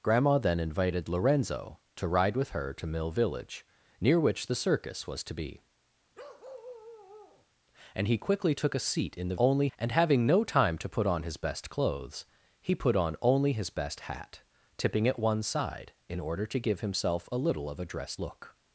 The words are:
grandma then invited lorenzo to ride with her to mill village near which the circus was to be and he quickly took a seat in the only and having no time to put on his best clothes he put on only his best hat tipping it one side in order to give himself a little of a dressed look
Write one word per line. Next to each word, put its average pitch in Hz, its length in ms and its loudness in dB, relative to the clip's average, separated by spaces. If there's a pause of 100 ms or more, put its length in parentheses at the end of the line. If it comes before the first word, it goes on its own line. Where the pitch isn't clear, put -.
grandma 135 360 4
then 87 200 2
invited 85 480 0
lorenzo 87 720 0 (160)
to - 120 -4
ride 92 280 4
with 135 160 -2
her 69 220 -4
to - 140 -8
mill 80 240 -2
village 80 560 -2 (320)
near 151 200 4
which 123 280 2
the 123 80 0
circus - 500 -2
was - 180 -8
to - 120 -8
be 78 260 -8 (2250)
and 104 120 -2
he 113 100 2
quickly 180 380 0
took - 180 -2
a 131 60 -2
seat - 400 -2
in 90 100 -2
the 90 80 -2
only 139 300 4 (100)
and 120 140 -2
having 151 340 4
no 185 200 4
time 95 320 2
to - 100 -8
put 104 200 0
on 85 160 2
his 80 120 -4
best - 340 -4
clothes 69 560 -4 (360)
he - 120 0
put 123 220 2
on 82 260 2
only 139 300 4
his 107 180 -2
best - 320 -6
hat - 420 -12 (340)
tipping 110 300 2
it 127 120 0
one 110 240 2
side - 480 -6 (160)
in 87 140 -4
order 82 240 -2
to 127 140 -2
give 107 200 2
himself 90 520 0
a 123 80 -2
little 80 320 0
of 76 100 -6
a 87 60 -4
dressed - 340 -8
look - 360 -8 (180)